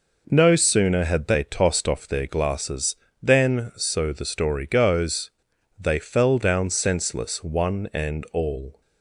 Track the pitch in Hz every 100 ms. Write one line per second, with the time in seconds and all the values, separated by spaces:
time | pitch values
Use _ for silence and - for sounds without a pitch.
0 | _ _ - 143 170 165 - 110 95 90
1 | 85 87 78 73 71 - 92 - - 71
2 | - 69 65 80 73 67 - 67 - -
3 | _ _ 123 131 131 127 117 - - -
4 | 78 73 73 - 78 71 69 120 113 85
5 | 85 - - _ _ _ _ - 87 76
6 | - 120 127 131 101 92 92 - 101 90
7 | - 62 58 - 85 80 87 98 101 78
8 | 76 78 - 85 78 65 65 _ _ _